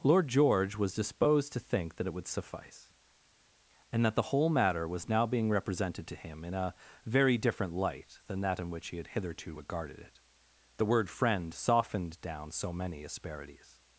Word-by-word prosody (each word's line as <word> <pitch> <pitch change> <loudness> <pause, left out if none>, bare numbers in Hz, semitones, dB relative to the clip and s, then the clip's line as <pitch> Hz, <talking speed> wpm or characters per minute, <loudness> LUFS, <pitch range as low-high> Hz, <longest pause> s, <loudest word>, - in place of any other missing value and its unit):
Lord 160 +2 +6
George 105 -7 +5
was 100 -3 0
disposed 145 +7 +3
to 125 - -2
think 85 -7 -3
that - - -2
it 95 - -3
would 90 0 -8
suffice, - - -8 1.0
and 115 0 +3
that 110 - +2
the 160 - +1
whole 150 +3 +4
matter 95 - +3
was 90 0 -5
now 110 +1 +4
being 115 -2 +1
represented 95 -3 -1
to - - -9
him 80 0 -12
in 85 +2 -7
a 95 -1 -3 0.3
very 130 +1 +5
different 110 -7 0
light 95 +2 -4
than 95 0 -4
that 95 -2 0
in 85 -1 -5
which 85 -1 -7
he 85 - -8
had 85 - -8
hitherto 85 -6 -6
regarded 75 +1 -8
it. - - -20 0.6
The 110 - +2
word 110 -6 +3
"friend" 100 -10 +1
softened 105 -8 +1
down 75 -1 -8
so 85 - -3
many 85 -4 -6
asperities! 75 -1 -11
95 Hz, 185 wpm, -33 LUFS, 85-115 Hz, 1.0 s, Lord